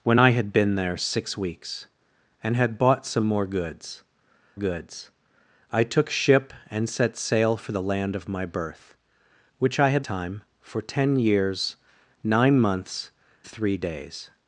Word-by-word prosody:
When 115 Hz, 0 st, +5 dB
I 125 Hz, +1 st, +9 dB
had 115 Hz, -4 st, -1 dB
been 100 Hz, -1 st, +4 dB
there 90 Hz, -2 st, -1 dB
six -, -, -2 dB
weeks, 90 Hz, -4 st, -7 dB, 0.5 s
and 110 Hz, +2 st, -1 dB
had 120 Hz, -3 st, +1 dB
bought 130 Hz, +1 st, +4 dB
some 115 Hz, -4 st, 0 dB
more 105 Hz, -2 st, +1 dB
goods 90 Hz, -5 st, -7 dB, 0.5 s
goods; 95 Hz, -5 st, -6 dB, 0.6 s
I 115 Hz, +1 st, +3 dB
took 150 Hz, +6 st, +1 dB
ship 135 Hz, -1 st, +4 dB, 0.2 s
and 110 Hz, +2 st, -2 dB
set 120 Hz, 0 st, 0 dB
sail 110 Hz, 0 st, +2 dB
for 105 Hz, -, -9 dB
the 95 Hz, -, -2 dB
land 100 Hz, +1 st, -2 dB
of 100 Hz, 0 st, -7 dB
my 95 Hz, -1 st, -4 dB
birth, 85 Hz, -3 st, -8 dB, 0.6 s
which 130 Hz, +2 st, +2 dB
I 140 Hz, -, +7 dB
had 140 Hz, 0 st, +1 dB
time, 95 Hz, -5 st, -7 dB, 0.2 s
for 110 Hz, -, -6 dB
ten 135 Hz, +5 st, +1 dB
years, 100 Hz, -5 st, +1 dB, 0.4 s
nine 120 Hz, +5 st, +5 dB
months 95 Hz, -5 st, -1 dB, 0.3 s
three 100 Hz, -3 st, -3 dB
days. 85 Hz, -6 st, -8 dB
105 Hz, 155 wpm, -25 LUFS, 95-120 Hz, 0.6 s, I